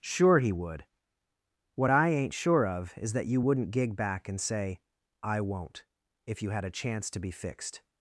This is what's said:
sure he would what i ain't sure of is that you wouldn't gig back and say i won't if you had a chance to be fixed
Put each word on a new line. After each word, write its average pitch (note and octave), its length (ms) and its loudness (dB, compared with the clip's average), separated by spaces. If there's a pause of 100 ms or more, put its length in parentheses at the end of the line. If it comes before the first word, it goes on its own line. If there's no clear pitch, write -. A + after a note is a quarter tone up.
sure F3+ 380 6
he A#2+ 120 2
would E2+ 340 -6 (880)
what C3 160 2
i D3 200 6
ain't C#3 240 0
sure E3 320 2
of F2+ 320 -4
is A2 160 -4
that A#2+ 140 -2
you B2+ 140 2
wouldn't B2 320 0
gig A#2+ 240 0
back G2 320 -4
and F#2+ 120 -6
say G2 400 -4 (420)
i G#2+ 180 -2
won't G2 440 -6 (420)
if A2 140 -6
you G#2 100 -2
had G#2 140 -2
a F#2 60 -4
chance A2 400 -6
to - 80 -6
be F#2 120 -4
fixed - 500 -10 (200)